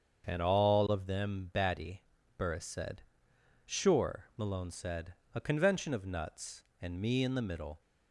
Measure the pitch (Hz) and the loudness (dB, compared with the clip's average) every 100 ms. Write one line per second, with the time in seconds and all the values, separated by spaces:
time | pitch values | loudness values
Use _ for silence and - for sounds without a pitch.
0 | _ _ - 87 87 98 104 104 104 101 | _ _ -6 0 4 6 8 6 4 2
1 | 95 95 104 98 90 101 95 85 82 95 | 0 -2 -2 -4 -4 0 0 0 -6 -12
2 | _ _ _ - 92 80 - - - - | _ _ _ -4 -2 -2 -6 -6 -6 -8
3 | - _ _ _ _ _ - - 196 151 | -16 _ _ _ _ _ -8 2 4 4
4 | 87 - - - 104 95 90 - 87 85 | 2 -4 -14 -6 -4 -4 -6 -8 -6 -6
5 | 85 - _ 117 - 151 190 190 - 117 | -8 -18 _ -8 -2 2 2 2 -2 -4
6 | 95 87 80 - - - _ _ 90 87 | -4 -4 -6 -10 -14 -14 _ _ -8 -4
7 | 110 127 127 131 107 82 76 76 _ _ | 0 0 0 -2 -2 -4 -6 -10 _ _
8 | _ | _